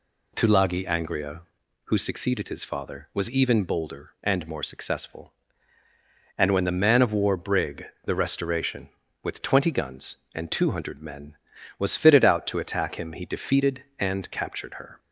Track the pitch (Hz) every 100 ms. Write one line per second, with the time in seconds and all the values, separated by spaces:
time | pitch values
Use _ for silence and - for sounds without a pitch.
0 | _ _ _ - 107 101 95 90 92 85
1 | 85 80 73 80 82 _ _ _ - 107
2 | - - - 120 101 - - 71 69 71
3 | - - 101 131 127 113 90 87 78 69
4 | 71 _ 104 95 82 78 76 - - 76
5 | - - 76 _ _ _ _ _ _ _
6 | _ _ _ - 98 95 90 90 104 120
7 | 120 107 101 92 101 98 78 71 - _
8 | - 92 87 - 85 85 80 78 76 _
9 | _ _ 85 - - 139 165 135 67 65
10 | - - _ - 82 - 175 92 78 71
11 | 78 71 73 - _ - - - 98 -
12 | 156 143 110 85 - 87 - 90 80 -
13 | 82 82 87 90 - 139 139 131 - -
14 | 95 95 92 - 80 - - - - -
15 | _